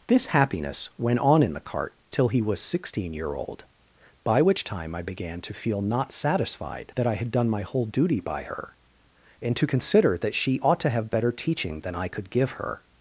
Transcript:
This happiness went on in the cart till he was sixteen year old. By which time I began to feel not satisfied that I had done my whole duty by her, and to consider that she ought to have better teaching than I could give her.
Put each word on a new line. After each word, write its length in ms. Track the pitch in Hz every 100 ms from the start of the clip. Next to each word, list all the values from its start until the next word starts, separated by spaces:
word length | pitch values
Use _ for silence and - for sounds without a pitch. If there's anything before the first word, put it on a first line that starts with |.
| -
This 200 | 247 -
happiness 600 | 151 135 87 71 - - -
went 220 | 117 120
on 240 | 135 156
in 100 | 110
the 60 | 71
cart 360 | - 76 76 _ _
till 180 | - 123
he 140 | 123
was 180 | 107 98
sixteen 540 | - 180 - - 87
year 200 | 78 78
old. 320 | 67 - - - _ _ _ - _
By 180 | - 113
which 240 | 175 190
time 300 | - 90 80
I 80 | 85
began 380 | 87 92 87 87
to 120 | -
feel 280 | 101 117 101
not 300 | 101 120 131
satisfied 800 | - 143 185 113 - 71 - - -
that 100 | 120
I 80 |
had 160 | 107 117
done 180 | 123 117
my 140 | 107
whole 220 | 98 131
duty 360 | 110 127 175 117
by 220 | - 73
her, 320 | 64 - - _ _ _ _ _ _ _
and 140 | 117 120
to 100 |
consider 520 | 147 131 - 208 202 110
that 160 | 110
she 240 | - - 131
ought 180 | 139 175
to 80 | 156
have 220 | 117 110
better 200 | 113 117
teaching 500 | 120 - 160 90 78
than 140 | 90
I 120 | 87 92
could 240 | - 95
give 220 | 120 131
her. 300 | - - 110 _ _